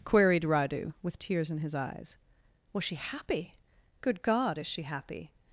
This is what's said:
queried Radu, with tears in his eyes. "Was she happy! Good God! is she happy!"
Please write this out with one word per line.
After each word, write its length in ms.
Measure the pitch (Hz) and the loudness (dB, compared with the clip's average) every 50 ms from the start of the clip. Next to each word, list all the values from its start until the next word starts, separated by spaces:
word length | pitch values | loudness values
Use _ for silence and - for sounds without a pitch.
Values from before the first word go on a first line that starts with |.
| - | 0
queried 400 | - - 208 196 185 180 170 156 | 6 6 8 8 8 6 4 4
Radu, 500 | 156 156 147 143 139 - - - 165 - _ | 4 2 2 2 0 -2 -4 -6 -6 -8 _
with 160 | - 175 - - | -8 -8 -6 -6
tears 320 | - - 190 170 160 165 | -6 -2 -2 -2 -2 -2
in 80 | 160 156 | -4 -4
his 160 | 156 151 151 | -4 -4 -4
eyes. 420 | 139 131 - - - - - - _ _ _ _ _ _ _ _ _ _ _ | -4 -4 -6 -8 -10 -12 -16 -18 _ _ _ _ _ _ _ _ _ _ _
"Was 120 | - 202 - | -6 -4 -4
she 100 | - 175 | -4 -6
happy! 600 | 139 - - - 294 - - - 156 175 - - _ _ _ _ _ _ _ _ _ | -6 -8 -8 -10 -10 -4 -2 -2 -2 -2 -10 -16 _ _ _ _ _ _ _ _ _
Good 220 | - 262 226 180 | -2 0 0 2
God! 340 | - 220 220 240 262 214 156 151 | 2 2 2 4 2 0 -2 -4
is 80 | 151 | -6
she 160 | - - - | -6 -8 -8
happy!" 480 | 156 139 151 139 - - - - 165 - _ _ _ _ | -6 -6 -8 -8 -8 -8 -10 -10 -10 -14 _ _ _ _